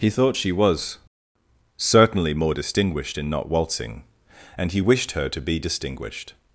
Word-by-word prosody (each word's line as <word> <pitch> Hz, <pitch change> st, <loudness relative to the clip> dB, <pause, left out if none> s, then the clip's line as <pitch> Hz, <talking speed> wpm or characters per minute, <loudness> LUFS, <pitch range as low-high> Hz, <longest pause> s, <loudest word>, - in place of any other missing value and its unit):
He 110 Hz, -, +4 dB
thought 130 Hz, +4 st, +2 dB
she 95 Hz, -, 0 dB
was 90 Hz, -4 st, +1 dB, 0.8 s
certainly 105 Hz, -8 st, +5 dB
more 80 Hz, 0 st, 0 dB
distinguished 75 Hz, 0 st, -2 dB
in 75 Hz, 0 st, -5 dB
not 75 Hz, -, -4 dB
waltzing, 80 Hz, 0 st, -3 dB, 0.5 s
and 90 Hz, -2 st, -3 dB
he 100 Hz, -, -1 dB
wished 125 Hz, +6 st, +3 dB
her -, -, -3 dB
to -, -, -6 dB
be 80 Hz, -, -2 dB
distinguished. 65 Hz, -4 st, -7 dB
90 Hz, 155 wpm, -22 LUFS, 80-105 Hz, 0.8 s, certainly